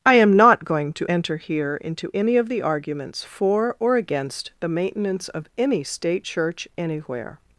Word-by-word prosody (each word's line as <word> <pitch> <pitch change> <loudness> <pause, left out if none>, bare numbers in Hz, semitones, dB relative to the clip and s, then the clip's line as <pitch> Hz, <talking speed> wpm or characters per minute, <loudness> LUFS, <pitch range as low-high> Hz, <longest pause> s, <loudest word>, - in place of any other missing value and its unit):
I 260 -1 +8
am 210 -4 +8
not 225 +3 +8
going 150 -2 -2
to - - -5
enter 170 -2 0
here 150 -2 -3
into 160 +2 -8
any 225 +4 +1
of 240 -1 +2
the 240 - -2
arguments 150 -2 -4
for 210 +4 0
or 245 +2 +3
against 145 - -4
the 170 - -3
maintenance 190 +2 -3
of 160 -1 -10
any 240 - 0
State 170 +7 -3
Church 165 0 -4
anywhere. 155 -8 -7
170 Hz, 175 wpm, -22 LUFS, 155-215 Hz, -, I